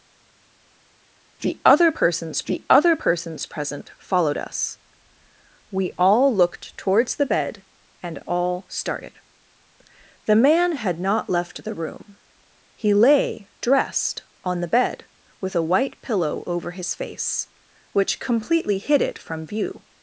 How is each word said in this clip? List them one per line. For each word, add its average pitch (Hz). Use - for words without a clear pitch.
The -
other 320
persons 165
the -
other 330
persons 165
present 147
followed 165
us. -
We 190
all 226
looked -
towards 214
the 285
bed, 170
and 170
all 180
started. -
The 214
man 320
had 208
not 196
left 175
the 214
room. 160
He 208
lay, 202
dressed, -
on 180
the 170
bed, 220
with 185
a 170
white 185
pillow 175
over 170
his 175
face, -
which 196
completely 233
hid 285
it -
from 160
view. -